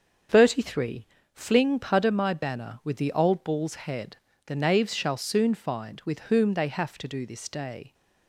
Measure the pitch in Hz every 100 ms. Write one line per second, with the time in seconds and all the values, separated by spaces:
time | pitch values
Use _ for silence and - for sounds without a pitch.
0 | _ _ _ 214 233 - - - 120 120
1 | - _ _ - - 233 269 269 - 196
2 | 220 208 196 170 143 123 113 113 151 131
3 | 143 151 170 185 - 151 156 - - 127
4 | 107 - _ _ - 143 147 196 220 -
5 | - - - 208 226 214 - 117 110 -
6 | - 147 - 226 214 180 147 - 165 -
7 | 139 135 120 113 - 147 135 117 - _
8 | _ _